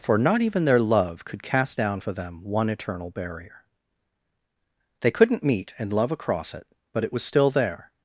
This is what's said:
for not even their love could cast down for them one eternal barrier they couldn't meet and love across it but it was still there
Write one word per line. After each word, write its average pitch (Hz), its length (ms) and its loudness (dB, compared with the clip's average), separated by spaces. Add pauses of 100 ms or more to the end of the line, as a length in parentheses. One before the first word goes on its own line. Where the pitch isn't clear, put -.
for 107 160 4
not 175 240 2
even 202 240 0
their 127 140 6
love 101 460 2
could - 180 -12
cast - 340 0
down 101 280 -2
for 104 120 -6
them 90 320 -10
one 107 240 0
eternal 90 440 -6
barrier 87 520 -12 (1400)
they 120 100 4
couldn't 226 320 4
meet 120 360 -2
and 104 160 -4
love 113 180 0
across 98 420 -6
it - 140 -14 (240)
but 110 140 -2
it - 80 -8
was 123 100 -2
still 139 260 2
there 120 440 -4 (100)